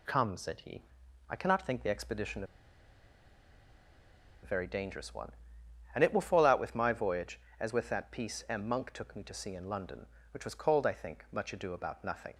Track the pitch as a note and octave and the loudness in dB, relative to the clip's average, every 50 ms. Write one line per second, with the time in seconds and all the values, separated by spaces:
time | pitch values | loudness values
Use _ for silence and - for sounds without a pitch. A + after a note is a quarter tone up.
0 | - - - C#3 B2 G#2 F#2 E2+ - - D#2+ - - - - - - - - - | -6 2 4 4 4 4 0 -4 -6 -8 -8 -8 -10 -12 -14 -14 -14 -18 -20 -20
1 | - - - - - - - - - F#3 F#3 F#3+ - - B2+ A#2 - G#2+ G#2 - | -20 -20 -20 -20 -10 -10 -8 -2 2 2 2 2 2 -2 -4 -2 0 -2 -2 -2
2 | - - A2+ G#2 G#2 - - G#2 G2 - - - - - - - - - - - | -4 -6 -4 -4 -4 -4 -4 -8 -8 -8 -12 -20 -20 -20 -20 -20 -20 -20 -20 -20
3 | - - - - - - - - - - - - - - - - - - - - | -20 -20 -20 -20 -20 -20 -20 -20 -20 -20 -20 -20 -20 -20 -20 -20 -20 -20 -20 -20
4 | - - - - - - - - - - G2+ F#2 F2+ F#2 - G2 G2 F#2+ E2+ C#2+ | -20 -20 -20 -20 -20 -20 -20 -20 -6 -2 0 0 0 0 -2 -4 -4 -4 -6 -8
5 | - - - - - - - - - - - - - - - - - - - B2 | -10 -8 -10 -10 -10 -10 -14 -18 -20 -18 -18 -18 -18 -18 -18 -18 -18 -6 6 6
6 | D3+ E3+ - G3+ F3+ - F#3 E3+ D#3 C#3 B2+ G#2 A2+ - - A#2 A#2 A#2+ A2+ - | 6 6 6 2 2 6 6 8 10 10 8 8 4 -2 0 2 4 4 4 4
7 | A2 G2 F2 F2+ E2+ - - - - - - - - A2 - - - - A#2 G2+ | 2 2 2 0 -2 -4 -10 -16 -16 -20 -8 -4 -4 0 0 0 0 0 -2 -2
8 | - - - - A#2+ G#2 - - - - A#2 G#2 G2+ A2+ A#2+ C3 C3+ - - - | -2 -6 -8 -6 -6 -6 -6 -10 -6 -4 -4 -4 0 0 0 0 -2 -4 -8 -10
9 | G#2+ - - G#2+ G2 - G2 - - G#2+ F#2+ F2 F2+ F#2+ G#2 G2 F#2+ D#2+ C2 A#1 | -10 -10 -10 -12 -10 -10 -10 -8 -8 -8 -8 -6 -4 -4 -4 -4 -4 -6 -10 -14
10 | - - - - - - - - - A#2 - - - D#3+ D#3 D3 C3 A2+ F#2 - | -14 -18 -20 -20 -20 -16 -14 -8 -8 -8 -8 0 4 4 4 6 4 2 0 0
11 | - F2 D2+ - - - - G#2+ G2+ - - F#2+ - F#2 F2+ E2+ F2 E2 - - | -8 -10 -10 -12 -16 -6 -4 -4 -4 -4 -6 -6 -6 -6 -6 -4 -6 -6 -6 -6
12 | - F#2+ E2+ - - - - | -6 -6 -6 -6 -8 -14 -12